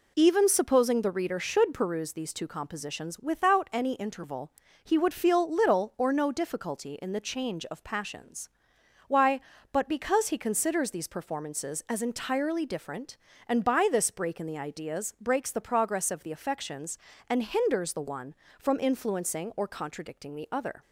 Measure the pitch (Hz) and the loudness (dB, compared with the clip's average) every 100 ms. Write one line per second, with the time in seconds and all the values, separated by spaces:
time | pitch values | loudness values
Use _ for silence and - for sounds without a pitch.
0 | _ - 330 359 403 - 277 262 240 233 | _ 6 6 8 4 4 4 4 6 2
1 | 202 180 180 180 - 415 440 - 190 165 | 0 0 -2 -2 0 4 4 2 0 0
2 | 160 - 160 - 165 160 147 156 143 - | -4 -6 -8 -6 -8 -6 -8 -8 -8 -8
3 | 160 - 262 320 370 392 - 226 254 254 | -8 -6 -4 2 4 4 2 -2 -2 -2
4 | 214 - 147 135 143 _ _ _ - 320 | -6 -8 -8 -8 -8 _ _ _ 0 2
5 | 359 - 339 349 330 330 427 185 214 - | 2 4 4 4 2 2 4 4 0 0
6 | 254 285 285 269 339 - 175 139 143 143 | 0 2 0 0 -4 -4 -6 -8 -10 -10
7 | 185 202 - 262 254 196 - - - 214 | -6 -6 -4 -4 -4 -4 -8 -12 -6 -6
8 | 202 - - - - _ _ _ _ _ | -6 -12 -14 -16 -16 _ _ _ _ _
9 | _ 269 269 269 - - _ 277 262 302 | _ 6 6 4 -6 -20 _ -2 0 -4
10 | - 415 415 302 226 208 320 330 262 175 | 2 2 4 -2 0 0 2 2 0 -4
11 | 160 180 - 151 151 151 139 156 - 226 | -6 -8 -6 -6 -6 -6 -6 -8 -4 -2
12 | 233 233 - 262 294 330 294 170 - 160 | -2 -4 -2 -2 0 -2 -2 -6 -6 -10
13 | 285 - _ - - 240 233 269 403 240 | -10 -18 _ -20 0 2 4 4 4 2
14 | - - 170 165 160 156 147 147 156 160 | 0 -2 -4 -4 -6 -6 -8 -8 -6 -4
15 | 214 _ 214 262 - 220 - 240 220 196 | -6 _ 0 0 0 -6 0 0 2 0
16 | - 170 160 151 - 269 - 139 160 - | -2 -4 -6 -6 -4 -6 -6 -8 -8 -10
17 | - - _ 247 220 403 480 220 170 - | -14 -20 _ 0 2 2 4 2 0 -4
18 | 143 139 127 - - - - 269 262 262 | -6 -6 -8 -16 -20 -4 0 2 2 2
19 | 226 185 180 160 190 - 202 - 151 - | 0 -2 -2 -4 -6 -4 -6 -4 -8 -8
20 | 156 - 143 147 - 262 240 - _ | -14 -14 -12 -10 -6 -6 -6 -12 _